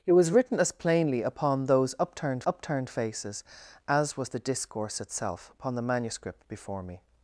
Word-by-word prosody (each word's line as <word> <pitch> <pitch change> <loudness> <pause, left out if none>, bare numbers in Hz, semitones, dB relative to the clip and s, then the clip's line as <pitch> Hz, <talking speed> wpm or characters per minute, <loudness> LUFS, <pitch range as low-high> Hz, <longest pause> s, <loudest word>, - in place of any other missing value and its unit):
It 175 - +6
was 175 -2 +8
written 245 0 +5
as 175 -1 +5
plainly 165 -7 +2
upon 135 +1 0
those 130 -1 +4
upturned 150 -7 -2
upturned 155 -7 -2
faces, 110 -4 -5 0.5
as 145 0 +3
was 130 -2 -4
the 125 0 -6
discourse 110 -4 -3
itself - - -6
upon 130 -2 -4
the 120 - -2
manuscript 120 -6 -3
before 100 -3 -9
me. 90 +1 -13
130 Hz, 165 wpm, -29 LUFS, 115-160 Hz, 0.5 s, was